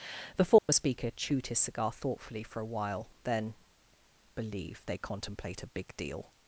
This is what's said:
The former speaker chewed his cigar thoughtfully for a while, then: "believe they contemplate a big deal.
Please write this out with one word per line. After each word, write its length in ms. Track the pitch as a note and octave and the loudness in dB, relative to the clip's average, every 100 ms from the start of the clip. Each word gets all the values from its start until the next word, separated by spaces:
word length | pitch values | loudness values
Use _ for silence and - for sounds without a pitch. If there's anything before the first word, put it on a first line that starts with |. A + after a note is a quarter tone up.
| - - - - | -12 -12 -6 2
The 80 | |
former 280 | F3+ A3 - | 10 10 8
speaker 400 | - C#3+ B2 A#2 | 2 2 0 -4
chewed 360 | - - C#3 - | -4 0 0 0
his 120 | A#2 | -2
cigar 320 | - - A2 | -2 0 -2
thoughtfully 520 | - C#3 A#2 - A2 | 0 -4 -4 -6 -8
for 160 | A2 A2+ | -6 -8
a 60 | |
while, 440 | A2 A2+ G#2 G2 G#2+ - | -4 -2 -2 -4 -6 -8
then: 320 | - A2+ G#2+ A2 - _ _ _ _ _ - | -2 0 0 -8 -20 _ _ _ _ _ -10
"believe 480 | - A2 G2+ D#2+ - | -6 -4 -4 -6 -10
they 120 | - F#2 | -8 -6
contemplate 680 | - G2+ - G2+ F#2 F#2 | -4 -6 -6 -8 -8 -8
a 40 | - | -6
big 280 | G2 F2+ - | -8 -8 -8
deal. 340 | D2 D2+ - _ | -6 -6 -10 _